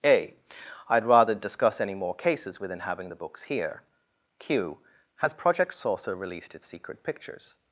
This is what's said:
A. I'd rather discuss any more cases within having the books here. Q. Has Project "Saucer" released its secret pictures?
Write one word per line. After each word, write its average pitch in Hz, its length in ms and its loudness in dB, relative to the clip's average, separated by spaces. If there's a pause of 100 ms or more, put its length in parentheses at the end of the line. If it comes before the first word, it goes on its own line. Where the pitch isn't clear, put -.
A. 127 280 6 (560)
I'd 117 160 4
rather 117 300 8
discuss 104 440 0
any 101 160 -2
more 92 200 -4
cases 143 440 -2
within 90 200 -8
having 90 320 -6
the 92 60 -12
books - 280 -14
here. 85 400 -4 (540)
Q. 92 400 -2 (400)
Has 156 160 0
Project 175 400 0
"Saucer" 98 420 -2
released 90 400 -10
its - 100 -16
secret - 380 -14
pictures? - 540 -12 (160)